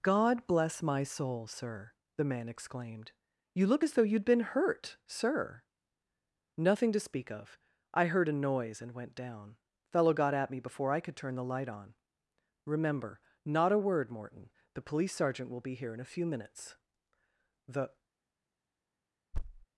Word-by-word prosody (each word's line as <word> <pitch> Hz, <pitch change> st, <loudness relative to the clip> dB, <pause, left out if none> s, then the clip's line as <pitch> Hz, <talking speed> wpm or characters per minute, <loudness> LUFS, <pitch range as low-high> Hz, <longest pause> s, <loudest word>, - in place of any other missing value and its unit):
"God 230 Hz, +5 st, +4 dB
bless 160 Hz, -2 st, +2 dB
my 140 Hz, -4 st, +1 dB
soul, 130 Hz, -4 st, -4 dB
sir!" 110 Hz, -2 st, -10 dB, 0.2 s
the 155 Hz, -, +2 dB
man 125 Hz, -5 st, -3 dB
exclaimed. 115 Hz, -2 st, -11 dB, 0.4 s
"You 190 Hz, +1 st, +4 dB
look 285 Hz, +8 st, +5 dB
as 315 Hz, -2 st, +2 dB
though 235 Hz, -2 st, +7 dB
you'd 215 Hz, 0 st, +2 dB
been 240 Hz, 0 st, +4 dB
hurt, 385 Hz, -, +1 dB
sir." -, -, -2 dB, 0.9 s
"Nothing 205 Hz, +7 st, +4 dB
to 210 Hz, -, +2 dB
speak 130 Hz, -10 st, -7 dB
of. 105 Hz, -1 st, -12 dB, 0.4 s
I 175 Hz, +1 st, +5 dB
heard 175 Hz, -2 st, +3 dB
a -, -, +1 dB
noise 130 Hz, -6 st, -1 dB
and 120 Hz, +1 st, -12 dB
went 120 Hz, -1 st, -11 dB
down. 115 Hz, -4 st, -12 dB, 0.3 s
Fellow 165 Hz, -2 st, +6 dB
got 145 Hz, -2 st, +3 dB
at 135 Hz, -1 st, 0 dB
me 130 Hz, -1 st, -6 dB
before 135 Hz, +2 st, -2 dB
I 155 Hz, -, +1 dB
could 175 Hz, -1 st, -11 dB
turn 130 Hz, -2 st, -6 dB
the 125 Hz, -, -4 dB
light 130 Hz, +1 st, -3 dB
on. 105 Hz, -1 st, -12 dB, 0.7 s
Remember, 145 Hz, -8 st, -1 dB, 0.3 s
not 160 Hz, +5 st, +4 dB
a 210 Hz, -, +6 dB
word, 180 Hz, -, +1 dB
Morton. 110 Hz, -4 st, -14 dB, 0.2 s
The -, -, -9 dB
police 165 Hz, +6 st, -1 dB
sergeant 130 Hz, -2 st, -1 dB
will 125 Hz, 0 st, -8 dB
be 130 Hz, 0 st, -7 dB
here 125 Hz, -3 st, -7 dB
in 110 Hz, -, -12 dB
a 125 Hz, -, -12 dB
few 175 Hz, -1 st, -2 dB
minutes." 140 Hz, -10 st, -7 dB, 0.9 s
The -, -, -5 dB
140 Hz, 165 wpm, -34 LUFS, 125-175 Hz, 0.9 s, though